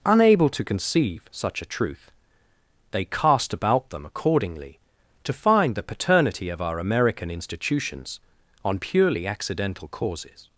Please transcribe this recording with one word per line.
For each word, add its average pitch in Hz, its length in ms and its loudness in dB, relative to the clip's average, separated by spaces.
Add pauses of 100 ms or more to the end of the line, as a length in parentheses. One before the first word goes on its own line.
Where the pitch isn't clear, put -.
Unable 214 460 6
to 127 140 -4
conceive 98 640 -2
such - 320 -6
a - 40 -12
truth, - 480 -6 (800)
they 98 120 -2
cast - 480 2
about 110 380 0
them 73 140 -12
accordingly 85 760 -4 (460)
to - 80 -4
find 196 420 2
the 101 80 -4
paternity 123 680 0
of 85 120 -6
our 82 180 -4
American 104 540 0
institutions - 880 -6 (440)
on 98 140 0
purely 147 480 0
accidental 98 640 -6
causes. - 580 -8 (100)